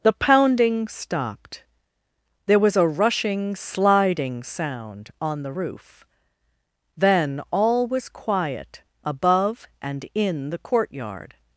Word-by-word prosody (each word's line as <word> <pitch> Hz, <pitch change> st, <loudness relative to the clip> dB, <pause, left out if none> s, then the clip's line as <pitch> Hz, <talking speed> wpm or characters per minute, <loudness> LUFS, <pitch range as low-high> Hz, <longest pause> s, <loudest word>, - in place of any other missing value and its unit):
The 220 Hz, 0 st, +6 dB
pounding 245 Hz, -4 st, +4 dB
stopped. 135 Hz, -, -7 dB, 0.8 s
There 205 Hz, +1 st, +7 dB
was 205 Hz, 0 st, +3 dB
a 180 Hz, -3 st, +5 dB
rushing, 200 Hz, +3 st, 0 dB
sliding 185 Hz, -11 st, +2 dB
sound 120 Hz, -6 st, -8 dB
on 155 Hz, -2 st, -4 dB
the 135 Hz, -1 st, -8 dB
roof. 175 Hz, +4 st, -9 dB, 0.9 s
Then 170 Hz, -8 st, +3 dB
all 235 Hz, +4 st, +2 dB
was 260 Hz, 0 st, -3 dB
quiet 185 Hz, -10 st, -5 dB, 0.2 s
above 180 Hz, -, +1 dB, 0.2 s
and 140 Hz, 0 st, -7 dB
in 180 Hz, -10 st, -2 dB
the 170 Hz, -, -6 dB
courtyard. 130 Hz, -, -4 dB
185 Hz, 110 wpm, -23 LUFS, 140-215 Hz, 0.9 s, There